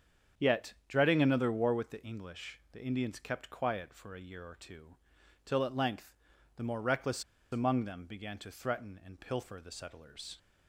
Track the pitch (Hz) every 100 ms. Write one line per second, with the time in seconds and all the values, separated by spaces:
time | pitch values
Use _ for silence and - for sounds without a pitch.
0 | _ _ _ _ 139 117 - - _ 135
1 | 143 160 135 135 123 110 120 117 110 104
2 | 113 113 92 85 - - _ 120 127 127
3 | 123 101 - 123 - - 127 107 85 -
4 | 104 92 92 92 87 85 - 85 80 90
5 | _ _ _ _ - 135 131 131 131 101
6 | - _ _ _ _ - 117 117 113 131
7 | 135 123 - _ _ 120 127 127 104 90
8 | 85 104 104 101 101 - 127 120 110 95
9 | 92 92 - 127 - 92 85 - 87 85
10 | 76 71 - - _ _